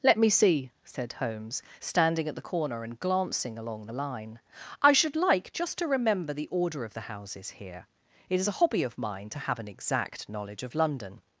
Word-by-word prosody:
"Let 260 - +8
me 225 0 +6
see," 165 - +5
said 125 -2 -7
Holmes, 110 +2 -4 0.2
standing 165 -2 +2
at - - -7
the - - -9
corner 145 -10 -2
and 115 0 -10
glancing 185 -11 0
along 110 -2 -8
the 115 - -9
line, 120 -5 -6 0.4
"I 285 0 +10
should 310 +2 +5
like 315 - +3
just 345 0 -3
to 340 -3 0
remember 215 - +2
the 150 +1 -5
order 170 -8 -1
of 110 - -11
the 110 0 -8
houses 100 -2 -8
here. 90 -3 -13 0.4
It 185 0 +2
is 190 - +1
a 205 - -1
hobby 340 - +4
of 120 -1 -4
mine 105 -2 -5
to 145 - -6
have 125 - -2
an 105 -2 -8
exact 100 - -3
knowledge 105 0 -7
of 125 +2 -8
London. 140 -12 -1
130 Hz, 205 wpm, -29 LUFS, 110-185 Hz, 0.4 s, I